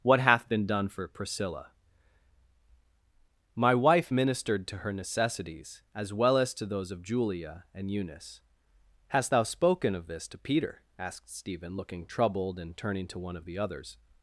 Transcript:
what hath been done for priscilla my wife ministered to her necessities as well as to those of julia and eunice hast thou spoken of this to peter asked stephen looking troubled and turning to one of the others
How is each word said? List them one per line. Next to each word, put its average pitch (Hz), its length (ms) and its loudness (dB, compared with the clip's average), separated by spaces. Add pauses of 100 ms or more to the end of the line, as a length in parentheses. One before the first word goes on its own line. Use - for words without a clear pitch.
what 127 180 8
hath 120 300 6
been 107 160 2
done 101 240 0
for 95 180 -8
priscilla 95 640 -6 (1800)
my 123 200 4
wife 156 360 6
ministered 123 600 0
to 101 100 -10
her 101 140 -4
necessities 95 920 -6 (120)
as 104 180 -6
well 120 260 4
as 127 160 2
to 113 120 -6
those 98 260 -4
of 87 100 -10
julia 90 640 -4 (100)
and 98 160 -6
eunice 95 500 -6 (680)
hast - 240 0
thou 120 140 6
spoken 110 500 2
of 87 120 -8
this 82 220 -10
to - 100 -16
peter - 440 -2 (160)
asked - 320 -10
stephen 90 480 -8
looking 90 300 -8
troubled 95 520 0
and 85 180 -10
turning 98 320 -4
to - 100 -12
one 90 180 -8
of 82 80 -12
the 87 140 -10
others 87 400 -6 (240)